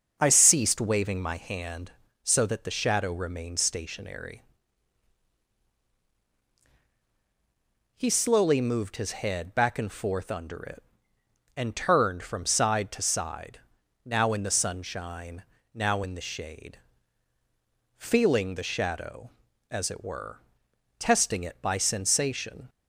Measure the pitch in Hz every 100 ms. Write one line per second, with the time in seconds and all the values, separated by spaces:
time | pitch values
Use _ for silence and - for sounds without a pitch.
0 | _ _ 147 - - 160 107 - 110 107
1 | 101 92 87 85 - 95 85 85 87 -
2 | _ _ - - 107 110 - - 123 104
3 | 95 87 87 87 85 87 - 87 80 -
4 | 98 - - - _ _ _ _ _ _
5 | _ _ _ _ _ _ _ _ _ _
6 | _ _ _ _ _ _ _ _ _ _
7 | _ _ _ _ _ _ _ _ _ _
8 | 247 - - 226 175 139 120 120 101 -
9 | 101 - 110 90 87 123 120 - 107 -
10 | 104 95 - 92 82 - - - _ _
11 | _ _ _ _ _ - 120 - - 170
12 | 104 90 - 101 90 - 113 110 104 -
13 | - - 80 - - - _ _ _ _
14 | 127 113 113 107 98 - 98 90 90 95
15 | 87 85 87 85 - _ _ 113 104 101
16 | 95 87 - - 78 78 - - _ _
17 | _ _ _ _ _ _ _ _ _ _
18 | - 233 226 120 92 90 87 - 92 80
19 | - 64 120 _ _ _ _ 104 95 -
20 | 98 69 53 - _ _ _ _ _ _
21 | - 226 - 98 85 - 101 95 - 104
22 | 98 - 139 123 - - 131 _